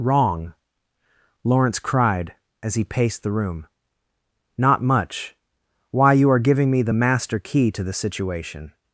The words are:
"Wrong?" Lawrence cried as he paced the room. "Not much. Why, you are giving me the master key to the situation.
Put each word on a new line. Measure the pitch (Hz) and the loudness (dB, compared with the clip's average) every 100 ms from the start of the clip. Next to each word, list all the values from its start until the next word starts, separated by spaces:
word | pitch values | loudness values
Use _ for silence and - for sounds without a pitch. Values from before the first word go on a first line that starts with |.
"Wrong?" | 117 139 117 85 82 - _ _ _ _ _ _ _ _ | 2 2 2 -2 -8 -14 _ _ _ _ _ _ _ _
Lawrence | 117 127 131 - | 0 2 2 -2
cried | - 135 117 95 85 - _ _ | -2 0 2 0 -6 -12 _ _
as | 110 | -6
he | 107 | -4
paced | 104 - 120 - | -4 -2 -2 -2
the | 107 | -4
room. | 107 101 82 76 _ _ _ _ _ _ _ _ - | -4 -4 -6 -12 _ _ _ _ _ _ _ _ 0
"Not | 131 - | 2 2
much. | 127 127 85 - - _ _ _ _ _ _ | 2 0 -2 -10 -14 _ _ _ _ _ _
Why, | 123 139 | 2 4
you | 139 139 | 6 4
are | 127 | 4
giving | 120 139 135 | 2 2 2
me | 131 | 0
the | 113 | 0
master | 113 123 127 - 110 | 0 2 0 -2 -6
key | - 143 117 | -2 0 0
to | - | -2
the | 92 | -6
situation. | - 107 - 95 85 80 76 76 _ _ | -4 -6 -4 -6 -6 -10 -14 -16 _ _